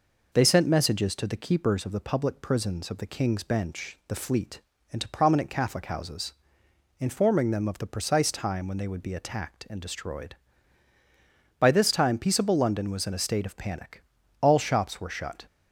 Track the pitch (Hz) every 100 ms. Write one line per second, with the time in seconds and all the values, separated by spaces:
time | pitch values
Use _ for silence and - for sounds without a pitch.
0 | _ _ _ 117 127 180 151 156 - 107
1 | 98 - 110 117 - 170 113 98 98 101
2 | - 135 139 - - 127 107 87 - 98
3 | - - 127 107 - 113 87 - - -
4 | - 104 - 123 92 - _ _ _ 117
5 | - - 156 156 - - 120 92 - 80
6 | 82 76 - _ _ _ _ _ _ _
7 | 127 - 208 190 120 110 104 95 92 107
8 | - 151 151 - 107 92 92 98 101 92
9 | 95 90 - 117 80 _ - 104 87 -
10 | 87 71 69 - _ _ _ _ _ _
11 | _ _ _ _ _ _ 127 165 208 -
12 | 135 113 190 190 208 170 120 101 101 98
13 | - 90 - 107 98 - 104 85 - -
14 | _ _ _ _ 143 151 - 120 92 -
15 | 87 - 73 - - _ _